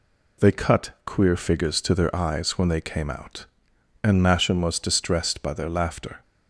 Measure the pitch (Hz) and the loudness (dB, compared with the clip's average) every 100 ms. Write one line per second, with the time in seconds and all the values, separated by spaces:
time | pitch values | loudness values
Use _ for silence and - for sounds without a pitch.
0 | _ _ _ _ 101 - - 113 - _ | _ _ _ _ 4 4 0 0 0 _
1 | - - 95 87 - 85 80 - - 90 | -8 2 2 2 0 0 0 -2 0 2
2 | 85 87 82 78 - - 90 82 - 82 | 2 0 -2 -2 -4 0 0 0 -4 -6
3 | 73 - - - - _ _ _ _ _ | -6 -8 -12 -18 -20 _ _ _ _ _
4 | 107 95 90 90 - 90 85 - 85 - | 2 4 4 4 2 0 0 -2 -2 -4
5 | - 85 - - - 73 78 85 87 - | 0 -2 -2 -6 -6 -6 -4 -2 -4 -6
6 | - - _ _ | -14 -16 _ _